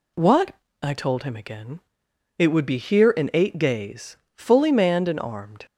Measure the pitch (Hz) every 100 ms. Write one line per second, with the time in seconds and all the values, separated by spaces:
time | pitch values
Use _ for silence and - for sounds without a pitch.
0 | _ - 165 294 392 - _ _ 143 139
1 | 143 127 139 110 - 110 113 160 _ _
2 | _ _ _ - 165 160 131 127 - 208
3 | 226 160 143 160 202 - 147 113 101 117
4 | - - _ _ - 254 311 254 180 175
5 | 180 151 117 107 104 107 -